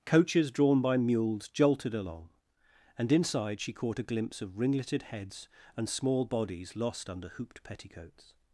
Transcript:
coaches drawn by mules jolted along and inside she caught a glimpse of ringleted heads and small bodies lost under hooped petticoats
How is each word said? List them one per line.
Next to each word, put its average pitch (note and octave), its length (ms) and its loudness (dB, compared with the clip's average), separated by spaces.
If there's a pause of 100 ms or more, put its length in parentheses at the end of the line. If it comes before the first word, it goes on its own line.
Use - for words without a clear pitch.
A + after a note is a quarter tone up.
coaches D#3+ 460 4
drawn C#3 300 6
by B2+ 160 2
mules A2+ 500 2
jolted C#3+ 460 2
along E2 360 -8 (680)
and A#2 140 0
inside A#2+ 480 2
she - 140 -8
caught A2+ 240 -4
a B2 60 -6
glimpse A2+ 380 -4
of G2 180 -10
ringleted C3+ 440 0
heads G2 440 -12 (280)
and A2+ 140 -4
small C3 360 0
bodies F#2+ 500 -4
lost A#2 340 -4
under F2+ 220 -10
hooped - 340 -12
petticoats - 680 -16 (200)